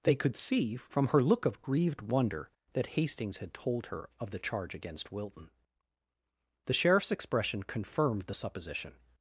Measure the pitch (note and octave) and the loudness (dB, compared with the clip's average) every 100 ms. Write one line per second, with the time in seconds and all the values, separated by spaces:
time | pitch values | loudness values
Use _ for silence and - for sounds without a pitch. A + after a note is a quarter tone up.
0 | - C3+ C#3 - - C4 A#2+ A#2+ - - | 4 4 4 6 6 6 0 -4 -2 0
1 | C#3 D3 B2+ A#3+ B2+ - - C#3 E3+ C#3+ | 4 4 4 4 2 -4 -2 0 0 -2
2 | G#2 C3 A#2 D#2+ D2+ _ _ - A#2+ - | 0 2 2 -2 -10 _ _ -6 -4 -2
3 | D#3+ - G#2+ - F2 - C3 A#2+ - E2+ | -2 -4 -6 -6 -10 -6 -4 -4 -6 -12
4 | - _ G#2+ G2 - G#2+ F2+ E2+ F2 D#2+ | -12 _ -10 -8 -6 -6 -6 -10 -10 -8
5 | - G2+ G#2 D#2+ D#2+ _ _ _ _ _ | -8 -8 -10 -12 -20 _ _ _ _ _
6 | _ _ _ _ _ _ - B2+ F3 F#3+ | _ _ _ _ _ _ -4 2 4 4
7 | - - - A#2+ - G#2 - A#2 G2 - | 2 -4 -2 -2 -2 -6 -6 -8 -4 0
8 | D3+ G#2 F#2 - G#2 G2 E2+ C#2+ - - | 0 0 -2 -4 -4 -8 -8 -8 -10 -18
9 | _ _ | _ _